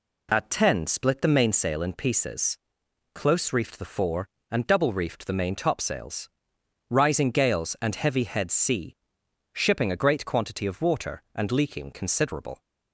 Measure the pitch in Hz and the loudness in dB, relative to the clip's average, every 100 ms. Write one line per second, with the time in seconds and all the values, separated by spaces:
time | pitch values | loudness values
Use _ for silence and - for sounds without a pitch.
0 | _ _ - 110 - - 214 104 78 - | _ _ 0 0 0 2 4 4 0 0
1 | 127 135 160 147 113 107 87 78 90 - | 0 2 2 4 4 2 0 -2 -4 -2
2 | 131 117 - 58 - - _ _ _ _ | -2 -2 -2 -4 -4 -4 _ _ _ _
3 | _ - 147 175 - 127 113 - 98 - | _ -2 2 2 2 -2 -2 -8 -8 -2
4 | 90 82 98 _ _ 113 120 196 156 95 | 0 0 -6 _ _ -4 2 2 2 0
5 | 85 - - 95 90 98 160 - - 67 | -2 -6 -4 -2 -2 0 -2 -2 -6 -6
6 | - - - _ _ _ _ _ _ 123 | -8 -12 -12 _ _ _ _ _ _ 2
7 | 147 147 135 120 135 92 82 - 110 - | 4 2 2 2 2 2 -2 -4 -4 -2
8 | 151 131 117 110 92 - - 113 82 _ | -2 0 -2 -2 -2 -2 0 -2 -4 _
9 | _ _ _ _ _ - - 196 110 92 | _ _ _ _ _ -2 0 2 0 2
10 | 139 147 - 123 107 - 101 95 170 147 | 2 2 0 -2 -2 -4 -4 0 0 0
11 | 76 73 _ - 104 127 147 - - - | -4 -10 _ -4 0 2 0 -4 -10 -6
12 | 92 - 156 71 64 65 _ _ _ | -4 0 -2 -4 -8 -14 _ _ _